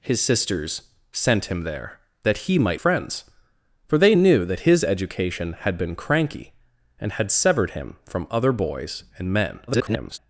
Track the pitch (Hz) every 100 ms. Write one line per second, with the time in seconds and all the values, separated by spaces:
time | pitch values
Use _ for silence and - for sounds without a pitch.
0 | - 120 - 117 - 90 76 - _ _
1 | _ - - 107 - 87 82 71 - -
2 | _ _ 110 104 - 180 98 85 170 160
3 | 73 - - _ _ _ _ _ _ 151
4 | 202 202 190 131 87 90 165 170 - 95
5 | 95 - 92 - 85 80 104 87 85 85
6 | - 151 151 - - _ _ _ _ _
7 | 104 - 104 - 185 165 90 - 60 -
8 | - 92 82 117 131 117 80 69 73 -
9 | - - 90 101 92 50 - 117 - 110
10 | 55 -